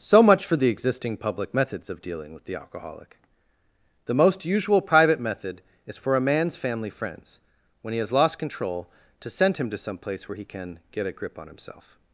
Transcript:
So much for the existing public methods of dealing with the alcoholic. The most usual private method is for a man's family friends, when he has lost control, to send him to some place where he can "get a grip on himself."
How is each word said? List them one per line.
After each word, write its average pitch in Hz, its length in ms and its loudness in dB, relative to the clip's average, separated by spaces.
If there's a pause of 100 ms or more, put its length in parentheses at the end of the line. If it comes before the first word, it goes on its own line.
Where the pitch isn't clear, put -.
So 220 200 8
much 202 240 6
for 165 100 2
the 131 100 2
existing 117 500 -2
public 101 360 -6
methods 120 340 -2
of 82 140 -10
dealing 80 320 -8
with 78 120 -18
the 95 100 -8
alcoholic. 78 640 -14 (840)
The 123 100 -2
most 175 300 4
usual 196 360 2
private 160 380 4
method 98 420 -6 (240)
is - 100 -12
for 135 200 -2
a 131 40 2
man's 151 360 0
family 117 340 -6
friends, - 500 -12 (440)
when 113 100 -6
he 117 60 -2
has 107 120 -4
lost 151 280 2
control, 92 500 -6 (300)
to - 100 -12
send 190 280 2
him 123 120 -4
to 104 80 -6
some 98 220 -8
place 98 280 -8
where 101 80 -8
he 101 120 -12
can 90 320 -12 (120)
"get 101 160 -4
a 92 60 -4
grip - 260 -10
on 78 100 -14
himself." - 500 -20 (160)